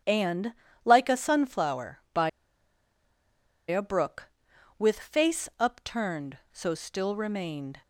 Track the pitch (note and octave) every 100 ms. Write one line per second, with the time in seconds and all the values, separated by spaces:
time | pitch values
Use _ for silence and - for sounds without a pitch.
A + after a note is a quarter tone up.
0 | - G#3+ F#3 F3 A3 - _ _ A3+ A#3+
1 | B3+ B3+ - D4+ C4+ - D#3 B2+ A2+ -
2 | _ E3 D#3+ _ _ _ _ _ _ _
3 | _ _ _ _ _ _ - F3+ G3+ F#3+
4 | D3 - - _ _ _ _ _ G#3+ G#3+
5 | - D#4 D#4+ D#4+ - - A#3+ - - A#3
6 | G3+ D#3+ C#3+ D#3 _ - F3+ D#3+ - G3
7 | G3 G#3 G#3+ G#3 F3 D3 C#3 C3+